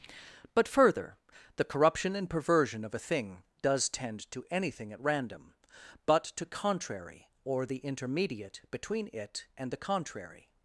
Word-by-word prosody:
But 230 -1 +6
further, 270 -1 +6 0.4
the - - +1
corruption 160 +6 +4
and 190 -4 -3
perversion 155 -8 +3
of 110 - -9
a - - -3
thing 95 -2 -3 0.2
does 135 -2 +4
tend 115 -6 -6
to 125 - -9
anything 150 - -3
at 105 - -14
random 135 -7 -2 0.5
but 155 +1 +6
to 170 - -6
contrary 165 - -4
or 130 0 -1
the 135 -1 -5
intermediate 130 - -4
between 210 0 -4
it 105 -2 -8
and 130 -2 -6
the - - -4
contrary. 130 - -5
135 Hz, 145 wpm, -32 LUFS, 110-170 Hz, 0.5 s, But